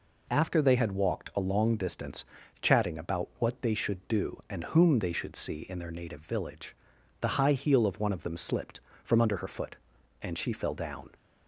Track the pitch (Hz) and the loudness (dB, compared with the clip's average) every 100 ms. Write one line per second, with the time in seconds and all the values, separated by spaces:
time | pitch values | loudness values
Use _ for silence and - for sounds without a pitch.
0 | _ _ _ 127 165 165 135 123 113 98 | _ _ _ 0 2 2 4 4 2 2
1 | 95 76 - - 92 98 113 110 92 - | 0 0 -4 -4 0 2 2 2 -2 -4
2 | 73 - - - - _ - 127 98 78 | -6 -8 -10 -18 -20 _ 4 4 2 -6
3 | 82 92 - _ 120 - 120 107 - 92 | -4 -4 -4 _ -2 0 -2 -2 -4 -6
4 | _ 107 85 - _ 92 85 160 175 127 | _ 0 0 -6 _ -8 2 6 6 6
5 | 92 82 78 - - 78 - 90 85 85 | 2 -4 -4 -4 -2 -4 -6 -8 -6 -8
6 | 85 76 80 113 80 69 - - _ _ | -8 -10 -6 -4 -4 -10 -16 -16 _ _
7 | _ _ 117 - 139 139 151 135 104 - | _ _ -2 2 2 2 4 4 4 0
8 | 104 92 85 85 - - - - _ - | -2 -2 -4 -2 0 0 -4 -16 _ -20
9 | - 117 113 101 95 - 87 - _ _ | 0 2 4 0 -6 -6 -8 -10 _ _
10 | _ _ 95 85 - 110 78 73 80 69 | _ _ -6 -4 -4 -2 -4 -4 -6 -8
11 | - - _ _ | -14 -20 _ _